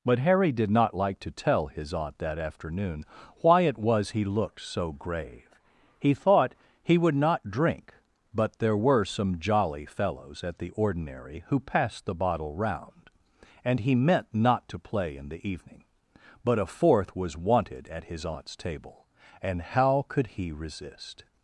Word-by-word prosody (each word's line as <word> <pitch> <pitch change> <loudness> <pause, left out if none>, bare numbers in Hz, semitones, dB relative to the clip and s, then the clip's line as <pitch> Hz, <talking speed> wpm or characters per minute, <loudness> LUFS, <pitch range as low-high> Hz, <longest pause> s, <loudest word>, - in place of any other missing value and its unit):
But 125 0 +3
Harry 185 +4 +5
did 110 -5 0
not 115 -3 +4
like 95 +1 -1
to - - -9
tell - - +1
his 75 +1 -10
aunt 75 -4 -5
that 80 0 -5
afternoon 80 +2 -6 0.4
why 170 +2 +8
it 150 -9 +2
was 110 -2 +1
he 110 -3 -1
looked 100 +2 -3
so 85 -2 -4
grave. 75 -5 -9 0.5
He 140 0 +4
thought 195 +8 +5 0.3
he 170 0 +5
would 170 -3 +3
not 145 -7 +1
drink, 150 +7 -1 0.4
but 110 -1 -1
there 110 -2 +2
were 125 -1 +4
some 95 -2 -2
jolly 85 -6 +1
fellows 70 +2 -6
at 85 -1 -6
the 85 +1 -8
ordinary 85 -8 -4
who 140 - +1
passed - - -1
the - - -4
bottle 75 -2 -2
round; 105 -8 -5 0.5
and 125 +1 +1
he 135 - +2
meant 145 +9 +4
not 115 +1 +3
to - - -10
play - - -4
in 70 +1 -13
the 80 +6 -10
evening, 95 -4 -9 0.6
but 120 0 +3
a 100 - +1
fourth 130 - +3
was 90 -4 -5
wanted 90 - +1
at 80 +2 -10
his 85 -3 -9
aunt's - - -8
table, - - -11 0.4
and 90 -2 -3
how 135 +9 +3
could 140 -6 -1
he 90 -2 -7
resist? 80 0 -12
100 Hz, 170 wpm, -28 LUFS, 80-125 Hz, 0.6 s, why